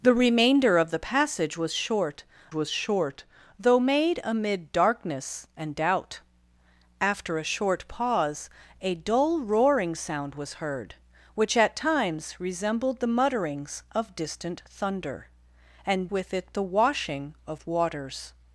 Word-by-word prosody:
The 250 -1 +8
remainder 245 -3 +6
of 165 0 +2
the 160 -1 -4
passage 245 - +1
was 165 -1 -2
short 195 -10 -1 0.3
was 155 -1 -2
short, 190 -10 -1 0.4
though 245 +4 +6
made 290 +7 +3
amid 210 -7 -2
darkness 175 - 0
and 155 -2 -7
doubt. 175 +3 -1 0.8
After 185 -5 0
a 155 -1 -3
short 195 -5 -1
pause, 230 -12 -1 0.3
a 185 -1 -1
dull 265 - +2
roaring 215 - +3
sound 145 -3 -6
was 145 -1 -9
heard, 135 - -7 0.4
which 220 +2 +2
at 215 -2 +5
times 210 - -1
resembled 215 +8 -2
the 240 -1 0
mutterings 180 - -1
of 225 -4 -2
distant 170 +1 -7
thunder, 185 - -6 0.6
and 185 -2 0
with 190 -2 -3
it 185 -1 -5
the 200 - -1
washing 185 - +1
of 155 -1 -10
waters. 165 - -3
190 Hz, 135 wpm, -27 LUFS, 160-235 Hz, 0.8 s, The